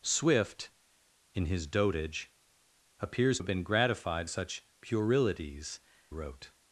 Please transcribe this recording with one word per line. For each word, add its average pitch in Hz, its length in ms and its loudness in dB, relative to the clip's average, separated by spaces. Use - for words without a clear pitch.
Swift, - 680 2
in 92 100 2
his 82 220 -2
dotage, 82 680 0
appears 123 380 0
have 92 80 -6
been 92 180 -2
gratified 98 640 2
such - 380 -8
puerilities 107 1000 0
wrote. 76 440 -10